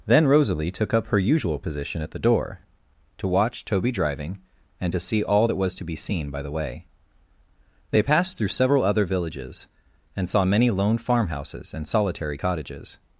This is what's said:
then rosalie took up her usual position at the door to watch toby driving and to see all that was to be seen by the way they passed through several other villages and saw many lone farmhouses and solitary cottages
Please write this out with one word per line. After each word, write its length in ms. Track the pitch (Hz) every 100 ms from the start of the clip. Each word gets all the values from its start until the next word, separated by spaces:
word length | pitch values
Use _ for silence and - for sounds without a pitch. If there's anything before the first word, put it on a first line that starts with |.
then 220 | - 135 147
rosalie 440 | 151 123 80 80
took 220 | - 107
up 140 | 113 -
her 120 | 101
usual 400 | 95 160 85 73
position 420 | - 73 71 82
at 100 | 78
the 80 | -
door 420 | 117 107 62 - _ _ _ _ _ -
to 100 | 98
watch 380 | 90 113 -
toby 260 | - 98 110
driving 480 | 110 78 71 76 98 _ _ _ _
and 120 | 90
to 80 | 90
see 220 | - 107
all 260 | 95 104 113
that 100 | 90
was 180 | 95 -
to 80 |
be 120 | 82 82
seen 340 | - 92 71
by 120 | 69
the 100 | 71
way 340 | 78 71 60 - _ _ _ _ _ _ _ _ _ _
they 100 | 110
passed 360 | 104 151 180 -
through 120 | 101
several 340 | - 127 139
other 220 | 98 104 90
villages 600 | 92 85 71 65 - - _ _ _ _ -
and 140 | 90
saw 160 | 104 92
many 240 | 104 123
lone 280 | 95 101 113
farmhouses 760 | - 120 92 73 69 65 -
and 140 | 80 78
solitary 500 | 110 101 82 76 73
cottages 600 | 92 85 73 69 60 - _